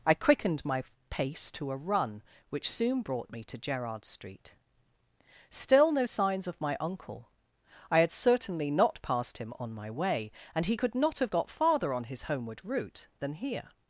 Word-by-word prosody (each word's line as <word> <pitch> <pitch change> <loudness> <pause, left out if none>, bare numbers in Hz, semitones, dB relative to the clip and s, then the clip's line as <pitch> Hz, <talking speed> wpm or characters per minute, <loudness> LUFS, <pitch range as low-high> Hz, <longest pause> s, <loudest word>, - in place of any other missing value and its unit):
I 160 0 +7
quickened 190 - +2
my 130 -2 -1 0.3
pace 140 +2 +2
to 140 -3 -6
a 135 - -4
run, 135 - -2 0.3
which 145 - -1
soon 250 +2 +3
brought 130 - -6
me 115 -1 -11
to 125 - -10
Gerrard 120 -4 -5
Street. 95 0 -8 1.0
Still 290 +4 +7
no 265 -4 +2
signs 195 -4 +3
of 175 - -8
my 150 -1 -2
uncle. 160 - -8 0.6
I 160 - +6
had 165 0 +5
certainly 190 - +2
not 145 - +3
passed 120 -1 -1
him 120 0 -9
on 120 -2 -8
my 105 0 -10
way, 115 - -2 0.2
and 160 +2 0
he 230 +2 +1
could 245 0 -2
not 300 +5 +1
have 260 -5 0
got 170 -1 -1
farther 315 - +2
on 125 -1 -4
his 130 0 -6
homeward 120 -7 -5
route 255 +5 -6
than 140 +1 -5
here. 260 - -6
155 Hz, 180 wpm, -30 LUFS, -, 1.0 s, I